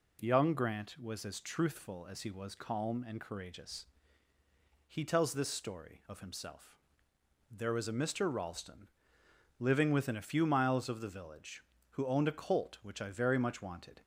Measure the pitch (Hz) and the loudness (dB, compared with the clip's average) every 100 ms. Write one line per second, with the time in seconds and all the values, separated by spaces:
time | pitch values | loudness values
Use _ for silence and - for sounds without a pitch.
0 | _ - 110 127 156 143 120 107 104 - | _ -6 6 6 8 4 2 0 -6 -10
1 | 113 110 104 - - - 165 - - 90 | -6 -6 -6 -8 -6 0 0 0 -10 -10
2 | 85 98 110 95 98 - - 110 113 117 | -10 -8 -8 -8 -10 -10 -4 -2 0 -4
3 | 120 110 - 104 90 - 71 - - _ | -6 -10 -8 -8 -8 -12 -14 -14 -14 _
4 | _ _ _ _ _ _ _ _ _ - | _ _ _ _ _ _ _ _ _ -6
5 | 147 170 160 139 139 - - 90 78 - | 2 2 4 0 -2 -4 -8 -10 -12 -18
6 | - 101 95 - 87 73 - - _ _ | -16 -12 -10 -10 -10 -14 -20 -20 _ _
7 | _ _ _ _ _ 107 113 117 110 113 | _ _ _ _ _ -4 0 0 0 0
8 | 160 - 196 117 85 - - - 90 _ | 0 0 0 0 -2 -6 -12 -18 -20 _
9 | _ _ _ _ _ _ 123 135 151 143 | _ _ _ _ _ _ 4 6 6 4
10 | 135 110 - 147 165 139 131 131 120 113 | 2 -4 -2 2 4 6 6 4 0 -4
11 | 110 95 82 76 - - _ _ _ - | -6 -8 -12 -14 -14 -16 _ _ _ -4
12 | 135 139 147 147 - 180 - - 101 - | 2 4 2 0 2 2 2 -10 -12 -8
13 | 101 95 123 131 120 - 98 87 - - | -8 2 4 6 2 0 -8 -8 -14 -20